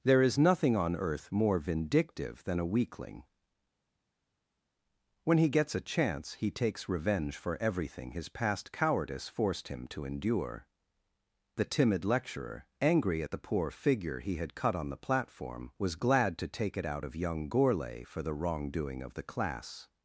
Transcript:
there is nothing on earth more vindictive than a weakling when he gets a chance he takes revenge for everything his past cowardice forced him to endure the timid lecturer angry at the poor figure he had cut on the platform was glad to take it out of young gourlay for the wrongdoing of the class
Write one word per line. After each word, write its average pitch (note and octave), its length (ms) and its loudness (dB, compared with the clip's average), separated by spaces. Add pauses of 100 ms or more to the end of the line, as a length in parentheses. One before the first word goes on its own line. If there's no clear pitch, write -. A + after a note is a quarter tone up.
there C3 200 8
is C3 160 4
nothing D#3 360 6
on F2 200 2
earth D#2+ 360 -4
more G2+ 280 4
vindictive D#2+ 840 -2
than F2+ 160 -2
a E2+ 60 0
weakling D#2+ 580 -2 (2000)
when E3 140 6
he D#3+ 100 6
gets D3 260 2
a F#2 60 0
chance F2+ 540 -2
he G#2 180 -2
takes - 360 -2
revenge E2+ 480 0
for F2 240 -6
everything D#2+ 520 -2
his D#2 160 -6
past - 420 -4
cowardice D#2+ 580 -2
forced - 420 -2
him C2 180 -8
to D2+ 160 -8
endure C#2+ 640 -2 (880)
the A2 80 0
timid G#2 400 2
lecturer C#2 640 -4 (120)
angry A2 440 4
at D2 100 -4
the D#2+ 60 -6
poor E2+ 320 0
figure E2+ 500 0
he F2 160 -2
had E2 180 -4
cut G#2+ 220 0
on D2 140 -4
the C#2 80 -8
platform B1 800 -4
was F2+ 180 -2
glad A#2+ 440 2
to E2+ 80 -4
take - 280 -4
it F2 80 -4
out D2 220 -4
of C2+ 120 -10
young D#2+ 340 -2
gourlay D#2+ 520 0
for - 220 -8
the D#2 100 -2
wrongdoing D2 680 -2
of B1 100 -10
the - 100 -8
class - 640 -6 (180)